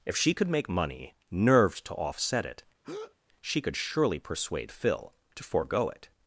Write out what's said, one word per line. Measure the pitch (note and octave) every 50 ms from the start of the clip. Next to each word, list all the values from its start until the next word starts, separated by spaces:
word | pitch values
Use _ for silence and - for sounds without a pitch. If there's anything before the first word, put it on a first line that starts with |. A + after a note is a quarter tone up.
| _
If | - -
she | - - D#3 F3+
could | - G#3 F3
make | E3 D3+ -
money | - F#2 F2+ E2 C#2+ C2 B1+ B1+ - _ _ _ _
nerved | E2+ F2+ G#2 B2 C3 B2+ G#2+ F2+ - - _
to | - -
offset | - D#2+ D2 C#2 - - - C3 A#2+ -
it, | B1 - - _ _ _ _ _ - F4+ G#4 A4 - _ _ _ _ _ _
she | - - - D#3+
could | C3 - -
surely | - - - - D#3 D3+ A#2 E2 C#2+
persuade | _ - E2 - - - E2+ C#2 A1+ -
Phil | - - - A#2 D#2+ - G1+ - _ _ _ _ _
to | - -
forego | - - E2 D#2 - - G#2 A2+ -
it. | - - - - _ _ _